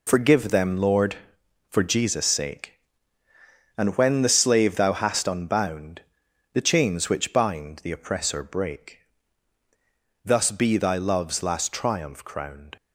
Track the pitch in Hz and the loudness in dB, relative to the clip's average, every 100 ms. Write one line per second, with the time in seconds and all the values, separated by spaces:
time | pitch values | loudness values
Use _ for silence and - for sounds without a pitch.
0 | - 127 123 147 110 98 92 92 98 101 | 2 2 6 4 4 2 2 2 2 4
1 | 101 - - _ _ _ _ - 90 117 | 2 -2 -18 _ _ _ _ 0 2 0
2 | 113 78 - - 71 - - _ _ _ | 0 -2 -2 -2 -4 -10 -18 _ _ _
3 | _ _ _ _ - _ _ - 101 95 | _ _ _ _ -20 _ _ -4 -2 2
4 | 131 139 127 - 127 117 107 90 98 95 | 2 4 2 2 4 4 4 2 0 0
5 | 107 - - 90 85 104 95 80 76 82 | -2 -2 -4 -4 -2 -2 -2 -6 -14 -18
6 | _ _ _ _ _ 127 - 170 123 85 | _ _ _ _ _ -2 2 2 2 -2
7 | - 82 - 127 113 80 73 76 85 80 | -2 -2 0 0 0 -4 -12 -12 -10 -10
8 | - 92 - 73 71 92 92 71 - - | -6 -4 -4 -6 -6 -4 -4 -6 -16 -20
9 | _ _ _ _ _ _ _ _ _ _ | _ _ _ _ _ _ _ _ _ _
10 | _ _ 104 120 - 101 117 107 95 92 | _ _ 0 2 2 0 2 2 2 0
11 | 95 92 82 - 90 82 - - 123 101 | 0 -2 -2 -4 -2 -4 -4 -4 -4 -4
12 | 76 60 - - 71 71 76 - _ | -8 -14 -12 -10 -10 -14 -20 -20 _